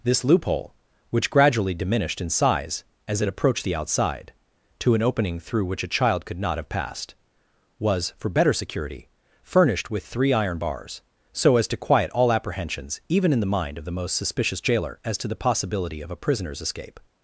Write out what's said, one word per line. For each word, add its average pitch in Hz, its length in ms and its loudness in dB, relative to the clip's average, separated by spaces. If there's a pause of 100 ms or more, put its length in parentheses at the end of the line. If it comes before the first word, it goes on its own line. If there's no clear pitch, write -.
This 120 200 0
loophole, 123 500 2 (380)
which 117 180 0
gradually 117 460 4
diminished 90 460 -2
in 85 80 -2
size 92 540 0 (240)
as 107 140 -2
it 104 60 2
approached 123 360 0
the 90 120 0
outside, 78 580 -4 (460)
to 117 160 4
an 107 80 2
opening 104 360 0
through 104 260 -2
which 92 180 -4
a 90 100 -6
child 110 320 2
could 87 140 -8
not 90 180 -2
have 80 120 -8
passed, - 440 -6 (640)
was, 98 400 -2
for - 120 -6
better 147 240 2
security, 73 560 -6 (340)
furnished 147 480 4
with 104 120 -2
three 131 300 0
iron 101 240 0
bars, 78 460 -6 (300)
so 127 260 6
as 113 100 2
to - 80 -4
quiet 110 360 2
all 120 200 4
apprehensions 92 760 -4
even 180 220 4
in 123 80 4
the 101 60 2
mind 82 320 0
of 78 60 -10
the 85 80 -6
most 90 240 -4
suspicious - 460 -4
jailer 98 420 -2
as 110 140 -4
to - 100 -6
the 95 80 -4
possibility 95 640 -2
of 73 80 -10
a 87 60 -6
prisoner's 92 460 -4
escape. - 360 -10 (260)